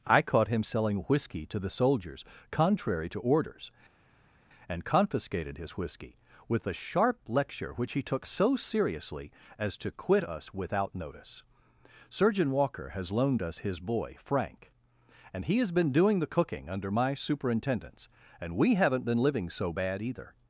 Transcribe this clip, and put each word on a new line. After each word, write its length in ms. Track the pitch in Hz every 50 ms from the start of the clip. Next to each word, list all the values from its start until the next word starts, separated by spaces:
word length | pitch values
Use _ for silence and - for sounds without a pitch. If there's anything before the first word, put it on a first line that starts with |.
| _
I 180 | - 110 139 156
caught 240 | - - 117 110
him 160 | 92 117 110 104
selling 360 | - - 113 110 107 101 98
whiskey 440 | 87 - 135 147 - - - 82 78
to 120 | - - 104
the 100 | 92 95
soldiers 540 | - - 123 131 143 113 82 80 69 - - - - - - _
contrary 580 | - - 156 185 208 - - 120 92 80 80 85
to 100 | - 101
orders, 520 | 113 123 139 160 131 - - - - - _ - - - _ _ _ _ _ _ _ _ _ _ _ _ - - -
and 180 | - 87 85 -
confiscated 720 | - - 175 208 202 - 117 - - - 90 78 71 73
his 200 | 73 - 78 -
whiskey, 400 | - 87 80 - - - 62 - _ _ _ - - - -
with 180 | 120 113 -
a 60 | 98 87
sharp 460 | - - - - 170 208 247 233 _ _
lecture 460 | - 110 139 - - - - - 67 80
which 200 | - 123 - -
he 80 | 143
took 240 | 127 - 135 131 -
so 320 | - - - 185 247 277
seriously 720 | - - - - 220 190 123 85 76 - - - 69 71 - - - - - - -
as 180 | 107 101 -
to 140 | - - 104
quit 340 | - - - - 196 202 -
us 300 | - 82 76 - - -
without 420 | 95 92 - 107 101 98 - -
notice. 480 | 92 82 71 - - - - - - - _ _ _ _ _ _ _ _ - - - - _
Surgeon 420 | - - 190 226 208 196 170 139
Walker 380 | 131 139 139 131 - - 67 69
has 220 | - 101 92 85
loaned 320 | 98 110 131 139 131 117 92
us 160 | 82 - -
his 220 | - 101 92 78
boy 340 | 82 98 117 110 78 64 - - -
Frank, 480 | - 139 135 107 73 - _ - - _ _ _ _ _ _ _ _ - - - - -
and 120 | 92 87
he 120 | - 190 247
has 120 | 254 185
been 200 | 165 180 175 147
doing 300 | 127 156 185 214 214 185
the 60 | 156
cooking 420 | - - 170 170 - 107 78 69 78
under 220 | 95 98 95 98
my 220 | 101 117 123 135 139
superintendence, 920 | - - - 151 139 - 123 117 113 - 139 127 95 - - - - - - _ _ - - - -
and 180 | 87 85 82
we 180 | 98 - 247 240
haven't 300 | 180 190 147 131 127 123
been 140 | 117 120 117
living 300 | 123 147 143 120 90 85
so 240 | - - 101 87
bad 320 | 82 90 92 95 95 98
either. 320 | 107 123 127 - - - _ _ _